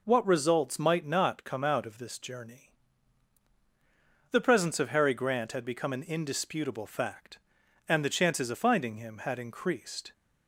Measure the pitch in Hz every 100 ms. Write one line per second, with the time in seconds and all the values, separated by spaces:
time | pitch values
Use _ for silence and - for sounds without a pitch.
0 | - 240 196 170 147 165 135 - 156 175
1 | 147 175 156 110 - 131 143 139 110 107
2 | 120 - - 123 113 123 _ _ _ _
3 | _ _ _ _ _ _ _ _ _ _
4 | _ _ _ 247 - 233 170 - 123 147
5 | 147 117 127 127 110 131 120 120 143 131
6 | 165 160 147 131 - 156 139 113 101 -
7 | 117 - _ - _ _ _ _ - 160
8 | 143 - 175 151 120 117 233 220 120 107
9 | 117 107 147 123 120 - 185 127 - -
10 | - _ _ _